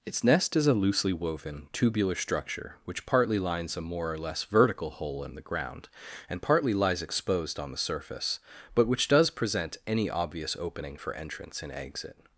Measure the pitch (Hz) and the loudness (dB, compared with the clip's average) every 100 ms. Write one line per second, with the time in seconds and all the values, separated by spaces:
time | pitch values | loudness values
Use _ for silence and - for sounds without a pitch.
0 | - - 117 165 - 160 147 113 98 98 | -6 0 4 4 4 2 4 4 4 2
1 | 98 85 82 78 76 73 71 - 120 107 | 0 0 -2 -4 -8 -10 -10 2 2 4
2 | 95 87 - 80 - - - - - 90 | 0 0 -2 -2 -2 -8 -10 -12 -10 -10
3 | - 127 113 107 92 85 85 - 82 85 | 2 2 4 2 2 -2 -2 -6 -4 -4
4 | 82 80 80 78 - 107 120 98 80 - | -4 -4 -4 -6 2 6 6 4 -6 -4
5 | 76 69 69 71 - 85 64 - - - | -6 -4 -8 -10 -6 -4 -4 -10 -16 -18
6 | - - - 87 - 160 139 101 95 90 | -14 -14 -8 -6 2 2 4 2 2 2
7 | 80 - - 92 78 - 71 65 - 78 | -2 -4 0 0 0 -6 -6 -6 -4 -4
8 | - - - - - - - - 117 131 | -6 -6 -4 -6 -10 -20 -2 2 4 2
9 | - 143 165 - 110 98 82 - - 113 | 6 6 6 2 -2 -2 -4 -8 -2 0
10 | 104 85 85 82 76 - 85 - 73 71 | 0 0 -2 -4 -6 -4 -6 -6 -10 -8
11 | - - 78 - - - 73 - 67 - | -8 -8 -8 -10 -10 -10 -8 -8 -8 -10
12 | - - _ | -12 -14 _